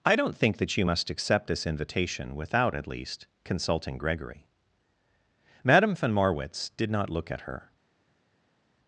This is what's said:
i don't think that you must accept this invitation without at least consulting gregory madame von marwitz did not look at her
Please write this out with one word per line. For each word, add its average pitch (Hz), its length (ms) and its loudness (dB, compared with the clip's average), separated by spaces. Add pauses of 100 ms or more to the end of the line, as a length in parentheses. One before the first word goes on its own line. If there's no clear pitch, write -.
i - 120 4
don't 285 200 0
think 110 220 2
that - 200 -2
you 101 80 2
must 87 260 0
accept - 380 0
this - 180 -4
invitation 76 680 -4
without 110 400 -2
at 73 140 -8
least 64 400 -12 (160)
consulting 80 540 -2
gregory 73 480 -6 (1200)
madame 185 300 6
von 127 180 0
marwitz 95 640 2
did 110 140 -2
not 104 180 0
look 85 220 -4
at 62 120 -6
her - 280 -12 (1160)